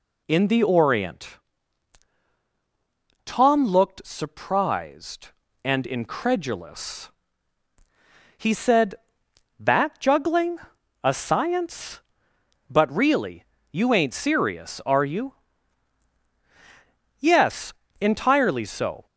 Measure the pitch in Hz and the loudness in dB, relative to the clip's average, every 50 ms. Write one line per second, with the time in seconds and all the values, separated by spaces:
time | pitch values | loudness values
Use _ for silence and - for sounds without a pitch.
0 | _ _ _ _ _ - 156 170 202 190 226 233 220 160 180 170 156 139 127 107 | _ _ _ _ _ 0 0 2 2 2 2 2 2 4 4 4 4 4 2 0
1 | 95 85 - - - - - _ _ _ _ _ _ _ _ _ _ _ _ _ | -2 -6 -10 -14 -20 -20 -20 _ _ _ _ _ _ _ _ _ _ _ _ _
2 | _ _ _ _ _ _ _ _ _ _ _ _ _ _ _ _ _ _ _ _ | _ _ _ _ _ _ _ _ _ _ _ _ _ _ _ _ _ _ _ _
3 | _ _ _ _ _ - - 226 254 277 294 294 269 214 180 185 190 - _ - | _ _ _ _ _ -8 2 4 4 4 6 4 2 4 4 4 2 2 _ -20
4 | - - - - 156 143 _ - - - 190 196 196 156 107 90 85 76 69 78 | -20 -18 -10 -10 -10 -10 _ -20 -8 -2 -2 -2 0 0 -2 -4 -6 -10 -16 -18
5 | 90 - - - - - _ _ _ _ _ _ - 131 135 131 127 - 131 120 | -16 -18 -18 -18 -20 -20 _ _ _ _ _ _ -4 -2 -2 -2 -2 -4 -6 -6
6 | 113 - - - - 240 254 208 147 131 110 87 85 78 76 - - - - - | -6 -8 -10 -6 -2 -2 -2 -2 -2 -6 -6 -6 -8 -16 -16 -14 -14 -14 -14 -16
7 | - - _ _ _ _ _ _ _ _ _ _ _ _ _ _ _ _ _ _ | -18 -20 _ _ _ _ _ _ _ _ _ _ _ _ _ _ _ _ _ _
8 | _ _ _ _ _ _ _ _ - 220 214 - - - 233 226 226 196 - - | _ _ _ _ _ _ _ _ -2 -2 -2 0 2 4 4 4 4 2 -4 -16
9 | _ _ _ _ _ _ _ _ _ _ _ _ 107 117 120 170 269 311 _ _ | _ _ _ _ _ _ _ _ _ _ _ _ 2 2 4 4 2 0 _ _
10 | - 262 277 311 277 339 320 339 339 349 349 330 - - _ _ _ _ _ _ | 2 2 2 2 2 0 0 0 0 0 -4 -8 -12 -20 _ _ _ _ _ _
11 | - 131 135 - - - 156 196 277 349 349 359 349 339 - - - - - - | 0 0 0 0 -2 0 0 0 0 -2 -2 -2 -4 -6 -10 -16 -16 -16 -16 -18
12 | _ _ _ _ _ _ _ _ _ _ _ _ _ _ 123 151 156 131 139 180 | _ _ _ _ _ _ _ _ _ _ _ _ _ _ 2 2 2 2 0 0
13 | 269 302 302 170 107 92 87 87 _ _ _ _ _ _ - 160 226 247 247 190 | 0 2 2 0 -2 -6 -10 -16 _ _ _ _ _ _ -4 -2 0 2 2 2
14 | 151 123 - - - 285 311 294 156 107 87 82 82 - - - - - 135 139 | 2 0 -4 -6 -2 -2 0 0 0 -2 -4 -6 -12 -16 -16 -10 -2 0 2 2
15 | 143 139 151 202 262 269 _ _ _ _ _ _ _ _ _ _ _ _ _ _ | 2 0 -4 -6 -6 -8 _ _ _ _ _ _ _ _ _ _ _ _ _ _
16 | _ _ _ _ _ _ _ _ _ _ _ _ - - - - _ _ _ _ | _ _ _ _ _ _ _ _ _ _ _ _ -20 -20 -20 -20 _ _ _ _
17 | _ _ _ _ - 311 349 302 147 113 - - - - - _ _ _ _ _ | _ _ _ _ 2 4 4 4 4 2 0 -8 -14 -16 -18 _ _ _ _ _
18 | 202 208 220 - - 254 269 285 262 202 139 123 107 95 - - 123 95 78 - | 0 0 0 2 2 2 4 4 2 2 0 -2 -6 -6 -6 -4 -4 -4 -4 -8
19 | _ _ _ | _ _ _